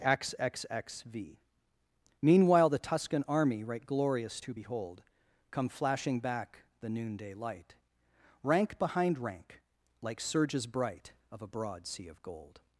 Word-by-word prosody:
X - - +3
X - - -2
X - - -7
V 115 -4 -11 0.8
Meanwhile 170 +1 +9
the 145 -2 +1
Tuscan 160 -2 -1
army, 145 -7 +2
Right 115 0 -7
glorious 135 -5 -1
to 125 - -9
behold, 105 -5 -8 0.5
Come 130 -2 -1
flashing 135 -2 -1
back 120 - -5 0.2
the 115 - -7
noonday 110 -3 -6
light, 105 -5 -9 0.7
Rank 170 +10 +3
behind 180 -3 +1
rank, 110 -8 -9 0.4
like 110 0 -7
surges 145 -5 +1
bright 120 -4 -4 0.2
Of 115 -1 -15
a 110 - -10
broad 100 -5 -7
sea 95 -2 -8
of 80 - -20
gold. - - -15
120 Hz, 140 wpm, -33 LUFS, 110-145 Hz, 0.8 s, Meanwhile